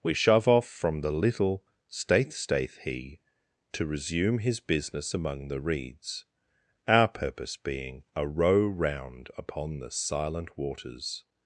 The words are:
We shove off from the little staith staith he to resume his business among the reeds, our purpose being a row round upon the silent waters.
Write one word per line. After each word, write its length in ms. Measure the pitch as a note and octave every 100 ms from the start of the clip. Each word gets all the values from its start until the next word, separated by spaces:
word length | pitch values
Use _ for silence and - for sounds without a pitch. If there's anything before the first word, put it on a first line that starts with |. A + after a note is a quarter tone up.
We 100 | E2
shove 320 | D#2 - A2 A#2
off 180 | A#2+
from 360 | - - E2+ D#2
the 100 | D2
little 520 | D2+ A2 - F#2+ F#2+ _ _ _
staith 440 | - - F2+ C3+
staith 460 | - - C#2 C2 -
he 400 | - B1+ C2+ C#2+ _ _ _ _ _
to 120 | -
resume 540 | D#2+ D2+ C#2+ E2 G2 A#2+
his 220 | A#2 A2+
business 520 | - D#2 - D2 -
among 360 | F#2 D#2 C#2 C#2
the 120 | C#2
reeds, 640 | D2+ D#2 B1 C2 - - _ _ _ _ _ _ -
our 220 | A2+ A2
purpose 480 | - C#2 - C2 -
being 480 | D2 C2+ C2 C2+ _
a 120 | - D2
row 380 | D2+ E2+ G2
round 640 | G#2 F#2 D#2 C#2+ C2 B1+ B1+ -
upon 420 | - - D2+ D2+
the 120 | B1
silent 680 | - - D2 D2+ E2 E2+ -
waters. 680 | C#2 C#2 B1+ B1 - - _ _